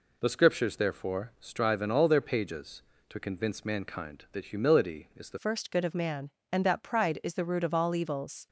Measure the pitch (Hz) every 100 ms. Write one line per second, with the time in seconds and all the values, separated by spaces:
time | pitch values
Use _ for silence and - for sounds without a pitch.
0 | _ _ 120 - 165 - 113 - 104 -
1 | 95 95 113 _ - - 113 107 104 120
2 | 160 151 - 120 98 80 69 - _ _
3 | _ 104 104 92 110 101 107 104 95 -
4 | 78 76 - 101 - 104 131 156 90 78
5 | - - - - 214 220 - 180 175 175
6 | 170 143 143 _ _ 185 190 170 - 226
7 | 180 156 175 175 175 175 170 165 170 175
8 | 160 139 143 - -